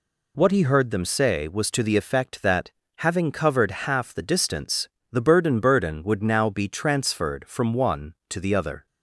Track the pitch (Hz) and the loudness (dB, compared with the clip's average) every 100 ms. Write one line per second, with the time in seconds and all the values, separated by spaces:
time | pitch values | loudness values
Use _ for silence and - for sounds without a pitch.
0 | _ _ _ 135 185 196 139 139 127 101 | _ _ _ 0 2 4 4 2 2 -2
1 | 87 - 135 80 78 98 104 - 110 104 | -2 0 0 0 -4 -4 -2 -2 2 0
2 | - 131 131 - 101 90 - _ _ - | 2 -2 -2 -2 0 0 -2 _ _ -2
3 | 165 175 165 - 156 131 101 98 - 135 | 0 0 -2 0 0 2 0 -2 -4 -4
4 | - - 85 180 - 76 65 - - _ | -4 -10 -4 -2 -2 -4 -4 -6 -6 _
5 | _ 123 120 175 165 117 123 135 85 78 | _ -2 4 4 4 2 4 2 0 -4
6 | 92 104 110 110 110 101 101 - 156 143 | -2 -2 0 2 0 -2 -4 -2 -2 0
7 | - - 78 69 - - 117 120 123 73 | -2 -4 -6 -6 -10 -4 -2 0 0 -2
8 | 76 - _ 95 95 101 78 71 _ _ | -8 -16 _ -6 -2 0 -2 -10 _ _